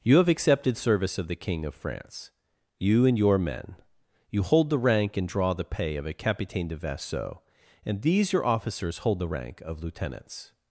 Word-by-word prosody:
You 130 +6 +8
have 180 0 +7
accepted 140 -7 +3
service 100 -6 +1
of 90 - -4
the 85 - -4
King 85 -5 -5
of 75 - -7
France - - -10 0.5
you 110 +6 +5
and 125 -3 +4
your 100 -1 +5
men; 85 -9 -5 0.6
you 100 - 0
hold 155 - +4
the 145 - +3
rank 110 -4 +2
and 90 -2 -2
draw 95 0 +1
the 90 +1 -5
pay 80 -2 -4
of 75 +1 -6
a 80 - -5
Capitaine 85 +2 -3
de 80 - -6
Vaisseau, 75 - -7 0.4
and 105 -1 -3
these 190 - +3
your 185 - +3
officers 115 -7 -2
hold 105 -5 +2
the 90 -2 -3
rank 65 -4 -8
of 80 0 -10
lieutenants. 85 - -9
100 Hz, 195 wpm, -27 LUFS, 85-125 Hz, 0.6 s, You